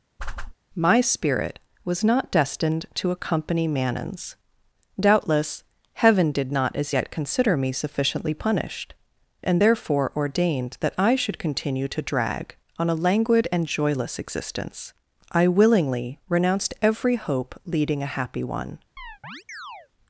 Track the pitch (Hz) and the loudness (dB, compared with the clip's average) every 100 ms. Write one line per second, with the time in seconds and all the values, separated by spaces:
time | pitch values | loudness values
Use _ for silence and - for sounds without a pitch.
0 | _ _ - - - - _ - 165 226 | _ _ -6 -6 -10 -12 _ -2 4 4
1 | 247 - 151 131 80 - _ _ - 175 | 2 0 0 0 -2 -8 _ _ -4 0
2 | 214 247 - 165 139 - 156 160 - - | 2 2 2 2 2 0 0 0 -4 -4
3 | 180 180 - 160 - 170 165 143 127 117 | -4 -4 -2 -2 0 0 0 0 0 -2
4 | - 175 - - _ _ _ _ _ - | -6 -10 -12 -16 _ _ _ _ _ 0
5 | 202 214 - 151 151 - _ _ _ - | 4 4 4 2 2 -8 _ _ _ 2
6 | 226 196 160 147 131 139 131 - 147 135 | 4 6 4 2 0 0 0 -2 0 -2
7 | - - 143 - 240 151 131 127 151 - | -2 -4 -2 2 2 2 0 -2 -4 -2
8 | 139 160 175 151 214 202 - - - - | -2 -2 -4 -2 0 0 -2 -8 -14 -16
9 | _ _ _ _ - 175 208 233 - 143 | _ _ _ _ 0 4 4 2 0 0
10 | 135 151 143 156 175 139 123 - 151 - | 0 -2 -2 0 0 0 -4 -4 -4 0
11 | 202 262 - - 160 139 143 131 135 - | 2 2 -2 -4 -4 -2 -2 -2 -2 -4
12 | 139 135 113 73 - - _ - 170 165 | -2 -2 -2 -4 -8 -16 _ -4 -2 0
13 | 175 208 226 226 226 175 160 - 147 139 | 2 2 4 2 2 -2 -2 0 0 0
14 | 120 - - - - - - - - _ | -4 -8 -8 -8 -6 -6 -8 -10 -18 _
15 | _ _ _ 170 180 180 220 220 143 123 | _ _ _ 2 4 6 6 6 2 -2
16 | 123 139 _ 175 180 196 - - 220 220 | -6 -10 _ 0 2 0 -4 0 0 2
17 | 247 240 - 131 127 - - 156 147 143 | 0 -2 0 -2 -2 -12 -6 -2 0 -2
18 | 139 139 127 127 123 117 - - _ 1077 | -4 -6 -6 -6 -6 -6 -8 -12 _ -16
19 | 960 831 - 262 988 1077 932 880 - _ | -16 -16 -18 -18 -18 -18 -16 -18 -20 _